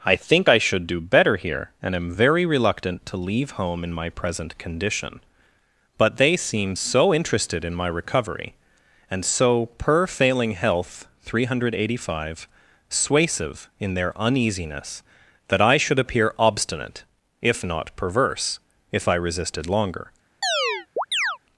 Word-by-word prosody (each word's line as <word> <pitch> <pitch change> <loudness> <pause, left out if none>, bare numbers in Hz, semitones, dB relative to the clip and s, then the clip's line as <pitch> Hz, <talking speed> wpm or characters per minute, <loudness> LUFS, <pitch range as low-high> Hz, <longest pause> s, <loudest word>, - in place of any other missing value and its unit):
I 95 - +6
think 165 - +4
I - - +10
should 95 -4 0
do 85 -1 -4
better 85 - +5
here, - - -6
and 90 0 -4
am 85 -1 -4
very 145 - +4
reluctant 105 - 0
to - - -8
leave 105 +10 -3
home 85 -3 -5
in 85 0 -7
my 85 0 -6
present - - -7
condition; 80 -1 -5 0.8
but 110 0 +3
they 145 +6 +6
seem 100 - -3
so 125 - +3
interested 115 - -1
in 85 0 -6
my 90 0 -3
recovery 85 0 -4 0.5
and 95 -1 -5
so 120 +3 +3
per 160 +5 +3
FAILING 130 -8 +2
HEALTH 90 -2 -2 0.2
three 120 +3 -1
hundred 120 -2 -1
eighty 110 -6 -3
five 80 +1 -9 0.4
suasive 150 +3 +1
in 100 -3 -4
their 90 -1 -2
uneasiness 110 - -2 0.5
that 95 +1 +3
I 125 +7 +7
should 150 -2 +1
appear 115 -3 +1
obstinate, 110 -1 0 0.3
if - - +1
not - - -6
perverse, - - -1 0.3
if - - -2
I - - +4
resisted 85 -2 -3
longer. 100 0 -3
105 Hz, 140 wpm, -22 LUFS, 85-125 Hz, 0.8 s, I